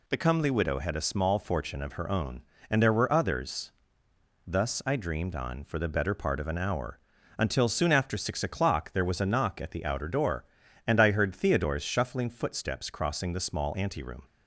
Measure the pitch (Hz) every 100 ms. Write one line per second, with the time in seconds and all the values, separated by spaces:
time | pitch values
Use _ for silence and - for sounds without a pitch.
0 | _ 139 160 165 151 120 82 67 80 80
1 | - 98 92 101 - 85 - 73 71 -
2 | 87 95 69 64 - _ - 110 113 110
3 | 127 156 117 65 67 - - _ _ _
4 | _ _ _ _ - 90 113 - - 120
5 | 87 78 92 78 62 64 71 80 80 78
6 | 78 92 78 69 73 85 95 80 58 -
7 | _ _ _ - 110 - 120 - 170 147
8 | - 104 - - 101 - 165 78 - 95
9 | 90 87 98 120 113 - 73 85 78 69
10 | 76 131 139 64 - _ _ - - 110
11 | 107 104 101 - 196 127 80 73 - -
12 | 127 127 120 - - - - 65 - -
13 | 76 - 90 87 - 78 73 80 98 -
14 | 64 62 - _